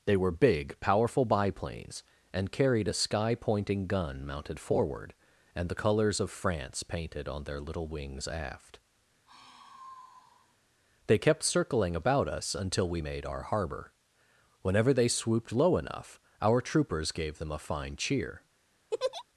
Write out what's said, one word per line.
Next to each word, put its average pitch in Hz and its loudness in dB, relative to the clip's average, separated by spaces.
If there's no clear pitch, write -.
They 104 4
were 92 4
big, 82 2
powerful 113 2
biplanes, 98 -2
and 95 -2
carried 123 2
a 87 -2
sky 113 0
pointing 101 0
gun 73 -2
mounted 73 -8
forward 62 0
and 87 -4
the 87 -4
colors 107 2
of 92 -2
France 78 -4
painted 80 -8
on 71 -6
their 71 -8
little 80 -6
wings 71 -8
aft. - -8
They 110 6
kept 151 2
circling 110 2
about 110 2
us - -6
until 95 0
we 87 -2
made 71 -6
our 69 -6
harbor. - -4
Whenever 110 4
they 120 4
swooped - 0
low 139 4
enough - -6
our 117 4
troopers 87 0
gave 78 -4
them 78 -6
a 76 -6
fine 71 -6
cheer. - -4